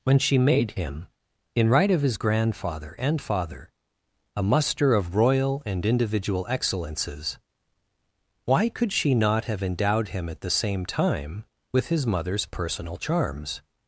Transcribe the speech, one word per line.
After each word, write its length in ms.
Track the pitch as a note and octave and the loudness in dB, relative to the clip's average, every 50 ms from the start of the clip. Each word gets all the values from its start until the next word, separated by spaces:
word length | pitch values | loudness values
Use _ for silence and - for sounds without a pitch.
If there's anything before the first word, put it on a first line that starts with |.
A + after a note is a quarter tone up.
| _ | _
When 140 | C3 C#3 | 6 4
she 200 | C3+ - - C#3 | 4 4 4 2
made 340 | B2+ B2+ C#3 - - A#2+ G#2 | 4 4 4 4 2 0 0
him, 360 | - G2 E2+ D2 C#2+ D2+ F2+ - _ _ _ _ _ _ _ _ _ | -2 -4 -4 -4 -4 -8 -10 -12 _ _ _ _ _ _ _ _ _
in 140 | A#2+ A2+ A2 | 2 4 4
right 220 | A#2+ C#3+ F#3+ G3+ | 4 4 4 4
of 100 | F#3+ D#3 | 2 2
his 160 | C#3+ C3+ A2+ | 2 0 0
grandfather 800 | - - G#2+ A2 A2 A2+ A2+ G#2 - - F2 D#2+ D#2+ D2+ - - - | 0 0 0 2 2 2 0 -2 -2 -4 -6 -6 -6 -10 -12 -8 -4
and 220 | B2+ C#3 D#3+ D3 | -2 -2 -2 -2
father, 500 | - - G#2+ F#2+ E2+ D#2 C#2+ C2+ C#2+ _ _ _ _ _ _ _ _ _ _ _ _ _ _ | -2 -2 -2 -2 -2 -4 -8 -12 -14 _ _ _ _ _ _ _ _ _ _ _ _ _ _
a 60 | G#2 | -2
muster 520 | F#2+ G2 A#2 D#3 D3+ - - - D3+ C3+ A#2+ | 2 4 4 2 2 0 -2 0 2 4 4
of 200 | G#2 F#2 E2+ F2 | 2 2 0 2
royal 460 | G#2 A2+ B2+ C3+ C3 C3+ C3+ C3+ C#3+ - | 4 4 4 4 2 0 0 -2 -4 -4
and 200 | G#2+ F#2+ F2+ F2 | -4 -4 0 2
individual 640 | G#2+ A#2+ A#2+ A#2+ G#2 G#2 G#2 F#2+ - G2 F#2 F#2 - | 2 2 2 2 0 0 -2 0 0 -2 -2 -2 -2
excellences, 880 | B2 C3 - - - F2+ E2+ D#2 D#2 - - - C#2+ D2 D2 - - - _ _ _ _ _ _ _ _ _ _ _ _ _ _ _ _ _ _ _ _ _ | -4 -2 -2 -4 -4 -4 -4 -6 -6 -6 -6 -8 -8 -8 -8 -10 -10 -10 _ _ _ _ _ _ _ _ _ _ _ _ _ _ _ _ _ _ _ _ _
why 240 | - C3 D#3 G#3+ A#3 | 2 2 2 2 0
could 240 | - - A#3+ G#3+ | 0 -2 -2 0
she 200 | - - - D3 | 0 0 2 2
not 320 | C3 A#2 A2 G#2+ G#2+ A2 - | 4 4 4 4 2 2 0
have 180 | - G#2+ F#2+ | -2 -4 -2
endowed 460 | G2 F#2 F2+ F2 G2+ G2+ G#2+ A2+ A2 G2 | -2 -4 -2 0 0 2 2 0 0 -2
him 200 | - F#2 E2+ E2 | -4 -6 -4 -6
at 120 | D#2+ - | -8 -6
the 100 | - A2+ | -4 -4
same 340 | - - - G#2 G2 F#2+ F2+ | -2 -2 -2 -2 -2 -2 -4
time 600 | - - - E3+ F#3 A#2 D#2 C2+ C#2+ E2 G#2+ - _ _ _ _ _ | -4 -2 0 0 0 0 -2 -4 -6 -8 -10 -12 _ _ _ _ _
with 160 | - B2+ - - | -2 -2 0 2
his 180 | E3+ D#3+ C3 | -2 0 0
mother's 400 | A#2+ F#2+ F2 D#2+ F2+ F#2+ G#2 - | 0 0 0 0 -2 -4 -4 -4
personal 500 | - - - F2 D#2+ - - E2 E2 F2 | -6 -6 -6 -4 -4 -4 -6 -8 -8 -8
charms? 640 | - - - D#3+ F3 C3 D2+ C#2+ C#2+ D2+ - - - _ _ _ _ _ | -8 -4 -2 0 0 0 -2 -4 -8 -8 -10 -10 -12 _ _ _ _ _